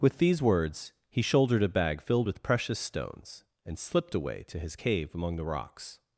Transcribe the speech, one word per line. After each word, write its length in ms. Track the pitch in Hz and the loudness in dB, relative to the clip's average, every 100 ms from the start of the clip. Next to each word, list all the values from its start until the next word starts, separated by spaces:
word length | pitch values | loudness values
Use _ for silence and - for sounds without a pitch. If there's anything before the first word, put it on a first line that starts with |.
With 160 | 135 - | 4 4
these 240 | 170 175 | 2 4
words 520 | 123 90 80 76 - _ _ | 4 4 2 -4 -16 _ _
he 100 | - | -2
shouldered 400 | 110 143 131 117 | 2 4 4 4
a 80 | 101 | 2
bag 320 | 95 82 76 | 2 0 -2
filled 300 | - 120 107 | 0 0 0
with 160 | - | -4
precious 360 | - 120 - 113 | -2 -2 -2 -6
stones, 680 | - - 58 - - - _ _ | -6 -8 -8 -12 -18 -20 _ _
and 140 | - 82 | -12 -12
slipped 340 | - 170 170 | -2 -2 0
away 300 | 92 69 50 - | -4 -4 -8 -10
to 100 | 87 | -8
his 180 | 80 | -8
cave 400 | - 123 98 76 | -4 -2 -2 -2
among 220 | 85 87 85 | -4 -4 -4
the 80 | |
rocks. 560 | 80 76 - - - - _ | -4 -6 -8 -16 -18 -18 _